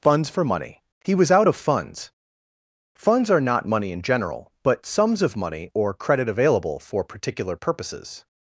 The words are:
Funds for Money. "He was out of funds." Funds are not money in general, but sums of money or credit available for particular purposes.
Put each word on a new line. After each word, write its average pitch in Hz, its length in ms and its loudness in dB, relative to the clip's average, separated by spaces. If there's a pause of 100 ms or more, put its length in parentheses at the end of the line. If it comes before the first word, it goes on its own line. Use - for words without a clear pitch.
Funds 151 300 2
for 185 120 -2
Money. 90 380 -4 (220)
"He 190 100 0
was 180 160 2
out 196 180 6
of 165 120 2
funds." - 560 -4 (800)
Funds 226 380 0
are 170 100 4
not 123 240 0
money 104 260 -2
in 90 120 -8
general, 95 480 -4 (100)
but - 240 0
sums 214 380 0
of 147 120 -2
money 85 380 -6
or 104 220 0
credit 127 340 0
available 104 500 0
for - 240 -6
particular 95 540 -8
purposes. - 680 -8 (220)